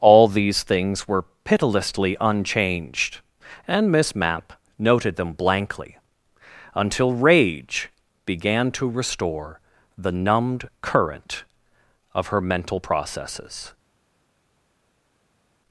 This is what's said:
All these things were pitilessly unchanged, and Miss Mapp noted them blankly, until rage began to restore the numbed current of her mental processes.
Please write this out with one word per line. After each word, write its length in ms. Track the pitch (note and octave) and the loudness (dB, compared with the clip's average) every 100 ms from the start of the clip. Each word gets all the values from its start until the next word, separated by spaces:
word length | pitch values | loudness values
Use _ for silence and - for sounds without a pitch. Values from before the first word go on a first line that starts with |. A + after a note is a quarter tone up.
All 260 | G#2+ G#2+ A2+ | 10 8 8
these 360 | G2+ G2+ G2 | 4 0 -2
things 440 | - F#2+ F#2+ G2 - | -2 -2 0 -4 -4
were 180 | G2 - _ | -4 -4 _
pitilessly 720 | - G#3+ C#3 G2+ - - F#2+ G2 | -2 0 2 0 -2 -2 -2 0
unchanged, 1000 | A2 G#2 F#2+ A2+ F#2+ F2 C#2+ - - - _ _ - - - | 0 0 -2 -2 0 -2 -6 -6 -6 -8 _ _ -20 -18 -4
and 240 | G3+ G#3+ | 0 2
Miss 240 | D#3 D#3 | 2 0
Mapp 400 | G#2 E2+ E2 - - _ - | -2 -2 -4 -10 -20 _ -2
noted 360 | A2 A#2+ G#2+ | 2 2 2
them 180 | E2+ F2 | -4 -6
blankly, 640 | D#2 F#2 F#2+ G2+ - - - _ _ _ _ - - - | 0 2 2 -2 -10 -14 -20 _ _ _ _ -20 -20 -10
until 400 | F#2+ G#2 - B2+ | -4 -2 0 0
rage 800 | A#2+ C#3+ F3 G2+ D2+ B1+ - - _ _ _ | 2 6 6 4 -2 -10 -10 -10 _ _ _
began 460 | - F2 G#2 A2 B2+ | -6 -4 0 0 -2
to 180 | - C3 | -2 -4
restore 680 | A#2 B2 - F2+ D#2 D2 - _ _ _ - | -4 -6 -4 -4 -6 -10 -18 _ _ _ -6
the 140 | F#2 | -4
numbed 580 | F2+ F#2+ A2 B2 B2 - _ | -2 2 2 0 -6 -10 _
current 600 | - C3 D#2+ C#2+ - - - _ _ _ _ _ _ | -2 0 0 -6 -14 -16 -16 _ _ _ _ _ _
of 140 | F#2+ F#2 | -6 -2
her 140 | G#2 | -2
mental 380 | F#2 F2+ E2+ F#2+ | -2 -4 -4 -8
processes. 960 | - D#2 D2 - C#2 - - - - _ _ _ _ _ _ _ _ _ _ _ _ _ _ _ _ _ _ _ _ | -2 -4 -2 -10 -10 -14 -16 -18 -18 _ _ _ _ _ _ _ _ _ _ _ _ _ _ _ _ _ _ _ _